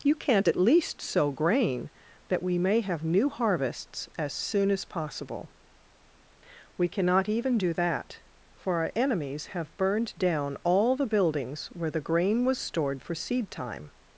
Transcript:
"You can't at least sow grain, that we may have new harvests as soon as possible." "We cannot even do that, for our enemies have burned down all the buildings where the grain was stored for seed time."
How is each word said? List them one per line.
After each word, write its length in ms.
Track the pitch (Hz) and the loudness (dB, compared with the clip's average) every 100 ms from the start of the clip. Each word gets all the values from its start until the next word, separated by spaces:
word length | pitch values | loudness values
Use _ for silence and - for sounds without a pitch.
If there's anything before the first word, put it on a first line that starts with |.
"You 120 | 285 | 2
can't 340 | 302 - 214 190 | 0 2 4 4
at 80 | |
least 460 | - 196 330 - - | 4 4 4 2 -10
sow 320 | - 185 147 | -2 0 0
grain, 580 | 139 160 240 185 123 139 - - - - | 2 2 2 0 -2 -6 -14 -20 -20 -4
that 120 | 190 | -2
we 140 | 185 175 | 0 0
may 240 | 185 226 | 2 2
have 220 | 196 160 | 0 -4
new 260 | 160 180 269 | 0 2 0
harvests 800 | - 226 170 131 - - - - - | 0 0 0 -2 -4 -12 -14 -10 -6
as 160 | 143 | -6
soon 380 | - - 202 196 | -4 -4 0 0
as 140 | 196 | 0
possible." 680 | - 175 151 - 139 117 - _ _ - _ _ _ _ _ _ - - - - | -4 -6 -6 -8 -10 -10 -10 _ _ -20 _ _ _ _ _ _ -20 -20 -20 -2
"We 100 | 175 | -2
cannot 420 | - 180 185 185 | 2 2 2 2
even 300 | 220 254 240 | -2 0 0
do 140 | 180 | 0
that, 480 | 165 175 139 - - - - _ | 0 0 -2 -6 -18 -20 -20 _
for 220 | - - 175 | -8 -2 -2
our 160 | 165 | 0
enemies 520 | 220 277 196 143 147 - | 0 0 0 -2 -6 -6
have 300 | 180 156 - | -6 -8 -2
burned 400 | 190 214 233 - | 0 0 -2 0
down 400 | 185 156 143 139 | 0 2 -2 -2
all 320 | 170 185 233 | 2 4 4
the 120 | 262 254 | 2 2
buildings 600 | 208 175 147 123 151 - | 4 2 2 -4 -8 -10
where 180 | - 160 | -4 -2
the 100 | 156 | -2
grain 440 | 147 165 185 233 | 0 2 2 2
was 140 | 247 262 | 2 0
stored 440 | - 170 143 139 | -2 -2 -2 -2
for 120 | - | -6
seed 360 | 165 - 254 214 | -8 -2 -2 -2
time." 400 | - 123 73 147 - _ | -6 -6 -8 -12 -18 _